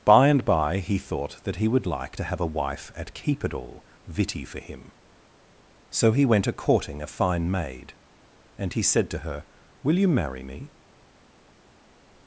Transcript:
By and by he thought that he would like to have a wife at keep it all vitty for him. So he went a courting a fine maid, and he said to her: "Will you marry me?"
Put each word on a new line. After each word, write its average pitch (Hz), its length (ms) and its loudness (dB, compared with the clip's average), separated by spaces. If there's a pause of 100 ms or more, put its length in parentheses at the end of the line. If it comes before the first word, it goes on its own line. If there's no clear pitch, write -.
By 120 260 8
and 143 140 4
by 80 360 2
he 98 180 0
thought - 460 -6
that 90 140 -4
he 107 100 0
would 123 180 2
like 69 320 -4
to 98 80 -6
have 87 180 -4
a 85 60 0
wife 71 480 -4
at 87 180 -10
keep - 300 -4
it 82 100 -4
all 64 320 -10 (220)
vitty 82 380 -4
for 76 140 -12
him. 65 340 -14 (1000)
So 110 220 2
he 139 120 4
went 110 220 4
a 113 60 -2
courting 78 480 0
a 73 60 -8
fine 87 440 0
maid, 71 440 -6 (600)
and 95 160 -4
he 110 100 -2
said 98 280 2
to 85 80 -4
her: 73 260 -8 (380)
"Will 165 160 2
you 196 80 4
marry 73 360 0
me?" 67 300 -12 (1500)